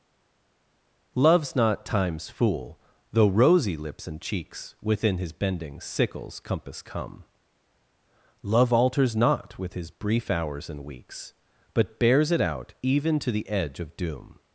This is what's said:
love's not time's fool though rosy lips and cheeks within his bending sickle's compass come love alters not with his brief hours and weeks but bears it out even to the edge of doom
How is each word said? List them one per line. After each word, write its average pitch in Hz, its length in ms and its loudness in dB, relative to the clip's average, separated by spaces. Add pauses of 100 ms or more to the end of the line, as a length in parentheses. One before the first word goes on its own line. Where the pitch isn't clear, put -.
(1160)
love's 156 400 4
not 113 300 2
time's 90 460 -2
fool 80 480 -2 (320)
though 110 160 4
rosy 113 500 4
lips 76 300 -10
and 78 120 -8
cheeks - 640 -8
within 104 380 0
his 85 120 -4
bending 82 480 -4
sickle's - 600 -6
compass - 420 -6
come 62 440 -12 (1160)
love 117 320 2
alters 123 420 2
not 123 440 0
with 92 140 -6
his 85 180 -8
brief 110 420 -2
hours 78 380 -2
and 71 160 -10
weeks - 480 -14 (400)
but - 260 0
bears 139 320 4
it 160 100 2
out 76 400 -2
even 143 380 2
to 123 140 -2
the 104 160 -2
edge 87 320 -2
of 80 160 -8
doom 69 420 -6 (160)